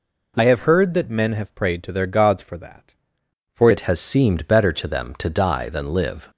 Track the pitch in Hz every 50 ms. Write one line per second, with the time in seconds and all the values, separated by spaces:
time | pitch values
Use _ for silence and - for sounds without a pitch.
0 | _ _ _ _ _ _ _ 117 117 123 123 113 - 156 165 180 196 185 165 180
1 | - - 113 110 110 110 110 104 101 - _ - 104 92 87 87 - - 90 95
2 | 95 92 92 107 107 107 98 98 - - - 85 - - - - _ _ _ _
3 | _ _ _ _ _ _ _ _ _ _ _ _ 120 117 107 - - - 90 -
4 | - - - 135 139 107 90 80 71 - 107 110 104 90 78 - - 73 71 65
5 | 60 60 65 - - 87 76 101 95 92 73 64 60 57 - 76 71 71 82 92
6 | 85 58 - 76 - - _